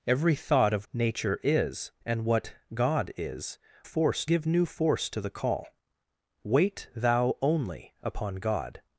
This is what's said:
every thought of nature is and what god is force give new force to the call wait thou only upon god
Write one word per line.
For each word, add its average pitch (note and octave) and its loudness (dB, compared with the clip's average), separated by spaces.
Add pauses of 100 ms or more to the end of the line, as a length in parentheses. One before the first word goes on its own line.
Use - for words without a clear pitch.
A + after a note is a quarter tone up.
every D3 2
thought A#2+ 2
of G2+ -4
nature A#2 0
is G#2 0 (140)
and A2+ -2
what A2+ 0 (200)
god A#2+ 0
is C2+ -6 (260)
force - 0
give D#3+ 0
new E3+ 2
force D#3+ -2
to A2 -4
the G2 -4
call - -4 (760)
wait C#3+ 0
thou A#2+ 2
only C3 -2
upon G#2 -4
god F#2 -4 (160)